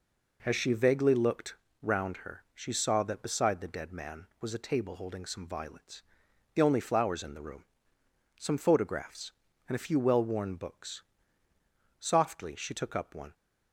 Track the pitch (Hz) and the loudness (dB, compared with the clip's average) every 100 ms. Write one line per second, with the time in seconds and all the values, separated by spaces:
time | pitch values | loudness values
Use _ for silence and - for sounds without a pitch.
0 | _ _ _ _ - 113 127 113 127 135 | _ _ _ _ -2 0 2 4 4 6
1 | 139 127 117 - - - _ _ 104 101 | 4 6 4 0 -10 -18 _ _ 0 2
2 | 95 90 - - _ - - 110 - 107 | 0 -6 -12 -16 _ -12 -6 -2 2 2
3 | 104 104 - - 113 92 87 85 80 87 | 2 -4 -4 2 2 2 -6 -8 -8 -8
4 | 73 80 92 _ 117 110 - 135 95 90 | -10 -12 -16 _ -8 -8 -2 -2 -2 -8
5 | 92 92 90 - 85 85 78 80 _ - | -10 -10 -10 -10 -8 -6 -8 -12 _ -20
6 | _ _ _ _ _ - 151 131 - 113 | _ _ _ _ _ 2 4 4 2 2
7 | 113 85 76 73 76 69 _ _ _ _ | 2 -2 -6 -12 -12 -14 _ _ _ _
8 | _ _ _ _ - 147 - 151 101 82 | _ _ _ _ -4 0 4 4 4 -4
9 | - - - _ _ _ - 127 - 151 | -8 -14 -14 _ _ _ -8 -8 0 2
10 | 123 120 113 110 98 90 90 _ - - | 6 4 4 -2 -2 -6 -10 _ -14 -14
11 | _ _ _ _ _ _ _ _ _ _ | _ _ _ _ _ _ _ _ _ _
12 | - 165 156 - 85 73 - - - 95 | 2 2 2 -4 -10 -8 -8 -6 -4 -4
13 | - 78 71 _ _ _ _ | -6 -12 -14 _ _ _ _